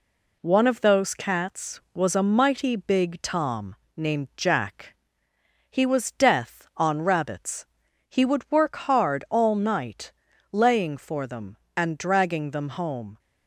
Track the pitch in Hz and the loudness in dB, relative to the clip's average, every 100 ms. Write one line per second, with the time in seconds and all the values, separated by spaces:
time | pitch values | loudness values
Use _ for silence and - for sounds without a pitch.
0 | _ _ _ _ 165 190 247 233 214 196 | _ _ _ _ 2 4 4 2 4 4
1 | 196 - - 180 185 - - - _ - | 2 -6 -4 -2 -4 -10 -14 -16 _ -2
2 | 185 190 202 220 277 269 269 226 - 190 | 0 2 2 4 2 0 -2 -4 0 0
3 | 180 170 - 175 143 113 101 - _ - | 0 -4 -6 -4 -4 -4 -8 -16 _ -6
4 | 156 147 139 - 180 151 101 - - _ | -4 -4 -6 -4 0 0 -2 -10 -20 _
5 | _ _ _ _ _ _ _ - 262 262 | _ _ _ _ _ _ _ -2 0 0
6 | - _ 262 143 117 - _ - 160 151 | -2 _ 4 4 -2 -16 _ -2 0 0
7 | 170 180 147 92 - - - _ _ _ | 0 0 -2 -8 -10 -12 -14 _ _ _
8 | _ - 254 277 - - 208 - - 262 | _ 0 2 0 0 0 0 -2 0 2
9 | 165 139 - 233 226 208 208 196 123 - | 2 -2 -2 0 2 2 -2 -2 -6 -12
10 | - _ _ _ _ 202 240 233 165 143 | -20 _ _ _ _ 2 4 4 -2 -6
11 | - 151 131 120 101 101 _ - 170 156 | -8 -8 -6 -8 -12 -16 _ -2 -2 -2
12 | 175 190 185 160 151 147 143 131 170 127 | 0 2 2 -2 -4 -4 -6 -4 -4 -4
13 | 107 107 _ _ | -8 -16 _ _